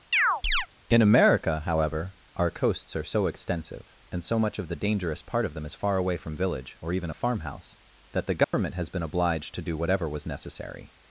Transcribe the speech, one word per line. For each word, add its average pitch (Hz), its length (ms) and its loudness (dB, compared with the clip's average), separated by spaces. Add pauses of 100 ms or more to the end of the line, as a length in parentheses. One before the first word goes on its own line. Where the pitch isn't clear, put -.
(880)
In 117 100 6
America, 107 640 6
however, 80 500 0 (220)
our 87 140 2
coasts - 460 -2
are 78 80 -2
so 104 220 0
extensive, - 720 -6 (160)
and 87 100 -2
so 113 160 0
much 110 200 0
of 87 100 -4
the 82 80 -4
dangerous 90 460 -2
part 120 240 -2
of 76 80 -4
them 76 100 -6
is 76 100 -6
far 101 220 0
away 92 220 2
from 78 180 -6
village, 76 460 -2
or 85 100 -2
even 85 180 0
a 80 60 -4
farmhouse, 98 600 -4 (380)
that 92 120 0
the 92 80 0
government 85 400 0
has 85 160 -2
been 85 140 -2
obliged 82 500 0
to 92 80 -6
do 80 160 -4
whatever 85 320 0
was 76 160 -4
necessary. 50 680 -8 (160)